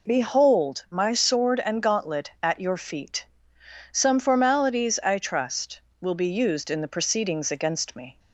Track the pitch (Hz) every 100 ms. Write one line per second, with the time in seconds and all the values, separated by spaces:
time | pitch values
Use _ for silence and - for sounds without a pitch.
0 | - 254 233 262 285 214 143 135 - 180
1 | 208 233 - 247 247 247 - 220 214 208
2 | - 147 - - 165 - 185 180 - 151
3 | - - - _ _ _ - - - -
4 | 262 262 269 254 254 285 269 240 233 214
5 | - 196 - 160 127 - - - _ _
6 | 180 175 180 190 240 151 - 156 151 175
7 | - 220 202 156 147 147 156 160 - -
8 | 127 _ _